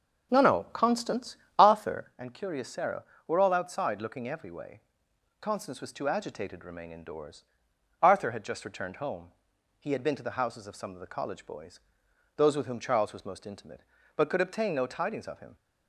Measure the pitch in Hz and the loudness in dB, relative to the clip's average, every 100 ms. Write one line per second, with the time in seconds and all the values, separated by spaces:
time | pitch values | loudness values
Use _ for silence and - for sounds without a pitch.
0 | _ _ _ 262 233 90 - - 233 240 | _ _ _ 6 8 6 -2 2 2 2
1 | - 240 - - _ - 202 214 - - | 0 -4 -4 -18 _ 8 8 8 0 -6
2 | - - 123 - 196 143 113 - 147 92 | -10 -14 -14 -8 -6 -6 -6 -6 -4 -6
3 | - - - 170 196 180 175 - 165 101 | -10 -20 0 4 4 4 0 -2 -2 -2
4 | 110 131 120 156 90 85 55 - _ _ | -6 -6 -8 -8 -10 -12 -12 -18 _ _
5 | _ _ _ _ 208 208 - 131 127 - | _ _ _ _ -4 -4 -6 -10 -12 -4
6 | 143 185 160 - 98 90 90 85 85 82 | -2 -2 -4 -8 -8 -8 -12 -12 -12 -12
7 | 80 78 73 - _ _ _ _ _ _ | -12 -12 -12 -16 _ _ _ _ _ _
8 | 165 196 127 117 104 110 107 - 92 98 | 6 6 2 -6 -8 -8 -8 -8 -10 -6
9 | 143 92 87 _ _ _ _ _ 147 135 | -8 -8 -12 _ _ _ _ _ -4 -2
10 | 139 135 120 123 120 117 101 - 104 92 | 0 -2 -6 -2 -4 -4 -14 -12 -12 -10
11 | 90 - 131 92 - 76 87 - _ _ | -10 -6 -6 -8 -12 -14 -14 -20 _ _
12 | _ _ _ - 151 147 120 120 - 117 | _ _ _ 4 4 4 -4 -6 0 2
13 | 104 98 101 92 104 101 78 62 _ _ | 2 -4 -10 -10 -12 -14 -16 -20 _ _
14 | _ - 151 185 - - 220 143 123 - | _ 0 2 2 0 0 -2 0 -2 -4
15 | 175 135 92 73 62 - _ _ | -6 -6 -10 -12 -16 -20 _ _